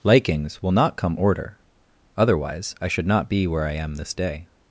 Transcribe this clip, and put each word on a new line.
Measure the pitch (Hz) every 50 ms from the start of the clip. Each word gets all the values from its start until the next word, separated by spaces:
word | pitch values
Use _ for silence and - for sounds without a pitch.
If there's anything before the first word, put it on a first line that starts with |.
| -
Likings | 101 113 135 - - 80 76 73 76 - - -
will | 92
not | 92 107 147 165 -
come | - - 87 85 82
order; | 92 101 92 - - - - _ _ _ _ _ _ _ _ _ _ _ _
otherwise | - 110 120 98 76 71 71 76 85 98 - - -
I | -
should | 90 - - 85
not | 90 104 110 - -
be | 101 98 95
where | 87 80 80 78
I | 76 76
am | 78 80 78 73
this | 73 78 - -
day. | - 90 90 76 78 85 _ _ _ _ _